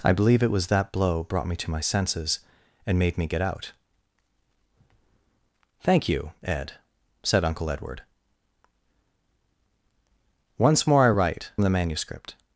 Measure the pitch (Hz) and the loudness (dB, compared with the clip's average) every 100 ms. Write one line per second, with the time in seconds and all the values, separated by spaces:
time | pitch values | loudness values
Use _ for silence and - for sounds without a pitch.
0 | - 92 107 120 120 101 82 98 95 92 | 2 4 4 4 2 0 0 0 0 0
1 | 92 82 80 92 90 87 - 80 - 101 | 0 0 -2 -4 -4 -6 -4 -4 -2 -2
2 | 92 - 76 - _ _ _ _ - 92 | -2 -4 -6 -8 _ _ _ _ -2 0
3 | 90 87 82 82 92 82 - _ _ _ | 0 -2 -4 -2 -4 -6 -14 _ _ _
4 | _ _ _ _ _ _ _ _ _ _ | _ _ _ _ _ _ _ _ _ _
5 | _ _ _ _ _ _ _ _ - 180 | _ _ _ _ _ _ _ _ 0 2
6 | - 71 76 - - 76 73 - _ _ | 2 -4 -6 -10 -6 -6 -6 -16 _ _
7 | _ _ - 104 82 80 80 71 - 65 | _ _ -2 0 0 -2 -6 -6 -10 -16
8 | - _ _ _ _ _ _ _ _ _ | -18 _ _ _ _ _ _ _ _ _
9 | _ _ _ _ _ _ _ _ _ _ | _ _ _ _ _ _ _ _ _ _
10 | _ _ _ _ _ - 123 156 - 143 | _ _ _ _ _ 0 2 4 4 4
11 | 123 101 85 - - - 98 92 85 76 | 6 4 0 -2 -8 -2 0 2 -2 -4
12 | - - - - _ | -8 -12 -16 -20 _